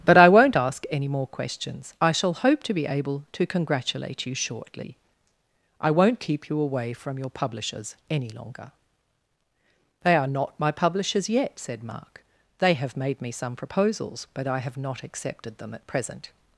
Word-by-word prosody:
But 175 +1 +9
I 175 0 +14
won't 230 +7 +9
ask 125 +2 0
any 140 -2 -2
more 135 -1 -3
questions. - - -8
I 165 - +6
shall 175 +2 +1
hope 265 - +3
to 225 - -2
be 155 -6 -2
able 140 0 -4
to 180 - 0
congratulate 150 -6 -2
you 130 +1 -6
shortly. 130 - -6 0.8
I 155 - +3
won't 195 +9 +5
keep 150 -5 -4
you 150 0 -2
away 135 -5 -2
from 135 +2 -9
your 130 -1 -7
publishers 110 -3 -6
any 145 -7 -3
longer.' 115 +2 -15 1.3
'They 175 -1 +6
are 140 -5 +3
not 135 0 -3
my 150 0 +1
publishers 190 +4 0
yet,' 255 +5 0
said 120 -3 -9
Mark; 110 -2 -14 0.3
'they 185 -2 +5
have 140 -6 -6
made 135 -1 -4
me 120 -1 -7
some 125 0 -7
proposals, 195 - -2
but 135 0 -7
I 130 0 -1
have 130 +1 -8
not 135 -3 -7
accepted - - -10
them - - -13
at - - -15
present.' - - -6
140 Hz, 175 wpm, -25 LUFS, 130-175 Hz, 1.3 s, I